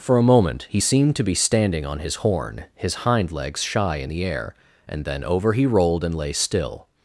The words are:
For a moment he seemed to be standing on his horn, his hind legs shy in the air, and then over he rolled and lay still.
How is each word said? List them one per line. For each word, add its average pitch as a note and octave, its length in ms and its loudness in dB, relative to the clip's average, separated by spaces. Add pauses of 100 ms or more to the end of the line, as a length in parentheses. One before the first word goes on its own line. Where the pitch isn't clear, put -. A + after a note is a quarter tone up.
For B2+ 160 2
a A#2+ 60 6
moment G#2 460 4
he G#2 100 0
seemed C#3 380 2
to A#2+ 80 -2
be - 100 0
standing G2 500 0
on D2 140 -6
his D#2+ 180 -6
horn, B1 500 -2 (100)
his - 260 -6
hind A2 300 0
legs C#2+ 320 -6
shy F#2+ 320 -2
in C2+ 140 -8
the F2 180 -4
air, C#2 280 -6 (320)
and D2+ 200 -8
then C#2+ 180 -6
over F#2+ 300 0
he C3 100 2
rolled F2 400 2
and E2+ 100 -2
lay D2+ 200 -4
still. - 520 -4 (180)